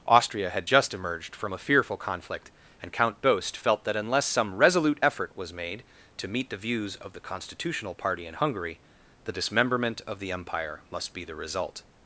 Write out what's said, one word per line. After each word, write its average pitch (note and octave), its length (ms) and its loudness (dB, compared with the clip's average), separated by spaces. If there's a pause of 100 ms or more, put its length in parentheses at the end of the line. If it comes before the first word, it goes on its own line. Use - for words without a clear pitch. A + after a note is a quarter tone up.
Austria A2+ 440 6
had F2+ 180 -2
just C3 300 4
emerged F2 400 -6
from G2+ 180 -6
a F#2 60 -6
fearful B2+ 380 2
conflict, - 540 -6 (300)
and F2+ 120 -10
Count A#2 280 2
Beust A2 360 2
felt - 280 2
that G#2+ 120 0
unless A#2+ 300 0
some G#2+ 280 0
resolute D3+ 460 6
effort A2+ 360 0
was F2+ 160 -8
made F2 320 -8 (340)
to F#2+ 100 -8
meet B2+ 220 -4
the G#2+ 60 -8
views G#2+ 400 -4
of F#2+ 160 -14
the F2 80 -16
constitutional F#2+ 760 -8
party F2 320 -2
in E2 80 -12
Hungary, G2 460 -4 (440)
the G#2+ 80 -6
dismemberment A#2+ 760 0
of G2 120 -8
the F#2+ 120 -6
empire E2 600 -6
must F2 220 -8
be F2 120 -10
the E2 100 -12
result. D#2+ 480 -6 (240)